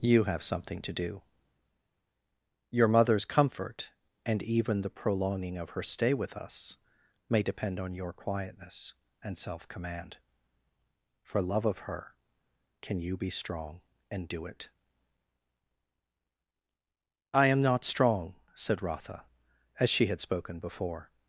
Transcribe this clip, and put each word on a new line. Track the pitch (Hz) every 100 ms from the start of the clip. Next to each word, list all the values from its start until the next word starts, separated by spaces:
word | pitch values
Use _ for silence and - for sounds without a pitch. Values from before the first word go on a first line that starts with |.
You | 120 117
have | 98 85
something | - 87 - 90
to | -
do. | 85 87 98 _ _ _ _ _ _ _ _ _ _ _ _ _ _ _
Your | 120 113
mother's | 113 117 107
comfort, | - - 143 - - - - _ _ _
and | - 107
even | 98 113 110 101
the | 98
prolonging | - 110 95 95 98 90 90
of | 85
her | 92
stay | - - 117
with | 135 95 104
us, | 92 - - - _ _ _ _ _
may | 110
depend | 101 - 101 92
on | 92
your | 90 90
quietness | - - 98 95 92 90 - - - _ _
and | 104 92
self | - 85 -
command. | - 87 85 82 - _ _ _ _ _ _ _ _ _ _
For | - 107
love | 90 104 110
of | 95
her, | - 85 - _ _ _ _ _ _ _
can | - 95
you | 85 92
be | 95
strong | - - 85 78 82 _ _ _
and | 98 85
do | 85 85
it?" | - - _ _ _ _ _ _ _ _ _ _ _ _ _ _ _ _ _ _ _ _ _ _ _ _ _ _
"I | 139 135
am | 135
not | 135 127
strong" | - - 123 104 85 - _
said | - - 101
Rotha, | 90 78 - 95 - _ _ _ _ -
as | 123
she | - 107
had | 92
spoken | - 90 - 85
before. | 104 - 90 82 - _